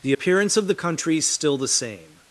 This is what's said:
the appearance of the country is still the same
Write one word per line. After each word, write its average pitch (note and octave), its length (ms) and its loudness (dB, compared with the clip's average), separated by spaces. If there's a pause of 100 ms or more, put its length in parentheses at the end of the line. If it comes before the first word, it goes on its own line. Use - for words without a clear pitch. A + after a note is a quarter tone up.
the C3+ 120 0
appearance F#3 480 2
of G#3 100 2
the F#3+ 80 0
country E3 420 -2
is D3+ 100 0
still C#3+ 300 0
the C3 120 -4
same G2+ 600 -6